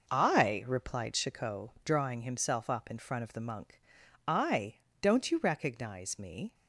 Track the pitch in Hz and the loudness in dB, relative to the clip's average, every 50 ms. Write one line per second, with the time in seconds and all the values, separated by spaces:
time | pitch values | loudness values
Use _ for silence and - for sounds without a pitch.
0 | _ _ - 131 175 269 381 240 131 101 107 98 107 123 127 127 - - - 127 | _ _ 2 4 4 6 6 6 6 6 2 -2 -2 -2 -2 -2 -2 -4 -4 -4
1 | 113 113 - - - 139 - - 131 110 104 98 101 113 _ - _ - 156 147 | -4 -2 -2 -2 -2 -2 -4 -4 -6 -4 -4 -6 -8 -12 _ -12 _ 0 2 2
2 | 139 131 120 120 117 127 127 120 - - 131 117 113 - 131 113 - - 113 117 | 2 0 -4 -6 -6 -6 -4 -2 0 0 0 0 0 -2 -2 -2 -2 -8 -10 -10
3 | - - 131 120 117 107 - 117 113 117 113 104 - _ - _ _ _ - - | -6 -6 -4 -4 -4 -6 -6 -8 -6 -6 -6 -8 -10 _ -20 _ _ _ -20 -20
4 | - - - _ _ - 160 196 262 339 247 127 101 107 - _ _ _ _ _ | -20 -20 -20 _ _ 0 2 2 2 2 2 0 0 -4 -10 _ _ _ _ _
5 | - 202 220 262 - - 330 330 - 185 156 - - 143 113 - 123 107 98 90 | 4 6 6 6 4 0 -2 2 2 2 0 2 -2 -4 -4 -4 -6 -6 -6 -8
6 | 92 - - - 101 90 82 98 185 233 _ _ _ | -8 -8 -8 -8 -10 -10 -8 -8 -10 -10 _ _ _